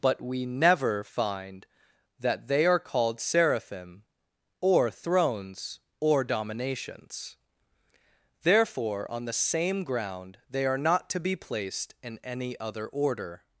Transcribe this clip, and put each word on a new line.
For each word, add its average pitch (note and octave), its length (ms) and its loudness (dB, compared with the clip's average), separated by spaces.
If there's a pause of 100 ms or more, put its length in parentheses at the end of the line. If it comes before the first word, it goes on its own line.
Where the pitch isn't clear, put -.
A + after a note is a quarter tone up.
But B2+ 180 4
we B2+ 260 -4
never B2+ 580 2
find F#2+ 600 -6 (540)
that A#2 280 -2
they C#3 180 2
are F3+ 140 4
called A#2 420 0
"Seraphim," G#2+ 840 0 (560)
or E3 300 4
"Thrones," A#2 920 -2 (200)
or D3+ 240 4
"Dominations." A2+ 1120 -6 (1040)
Therefore C3+ 680 2
on A#2+ 140 -6
the A#2 80 -4
same F#3 500 0
ground G2 560 -6 (100)
they C3+ 160 -2
are C3+ 140 0
not D#3+ 320 0
to F3+ 80 -2
be F#3 160 -2
placed - 680 -6
in A#2 220 -10
any B2+ 360 -6
other A2 280 -6
order. G#2 560 -2 (160)